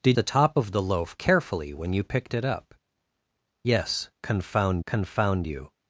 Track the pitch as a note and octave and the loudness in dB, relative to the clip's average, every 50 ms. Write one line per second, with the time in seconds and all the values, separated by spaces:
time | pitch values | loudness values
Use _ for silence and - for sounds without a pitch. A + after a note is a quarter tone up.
0 | - C3 B2 A#2+ G#2+ - - C3+ D3 D3+ - D3 A2+ G2+ G2 G#2 F#2+ F#2 G2 E2+ | 6 4 4 4 0 0 2 2 2 4 2 0 -2 0 -2 -2 0 0 0 -2
1 | E2+ - - - - - F#3 F3 - - G2+ E2+ D2 C#2+ D2 D2 E2 F2+ F#2 G2 | -2 -6 -8 -4 2 2 2 2 2 -2 -6 -6 -6 -8 -8 -6 -4 -2 -2 -2
2 | G#2 _ - B2+ - - - A#2 B2 C3+ G#2+ E2 - _ - _ _ _ _ _ | -2 _ -4 -4 -4 -2 -6 -4 -4 -4 -6 -6 -10 _ -20 _ _ _ _ _
3 | _ _ _ _ _ _ _ _ _ _ _ _ _ A#2+ A#2+ G2+ - - - - | _ _ _ _ _ _ _ _ _ _ _ _ _ 2 2 2 0 -2 -6 -8
4 | - - _ _ - - A2 F#2+ F2 - - A2 G2+ F#2+ F#2 F2 E2 - - A2 | -8 -12 _ _ -4 -2 -2 -2 -2 0 0 2 2 2 0 0 -2 -2 -2 -2
5 | F#2+ - - - G#2+ G2+ F#2+ F#2 E2+ D#2+ D2 C#2 - - _ _ _ | -2 -2 0 0 2 2 2 0 -2 -4 -6 -10 -10 -14 _ _ _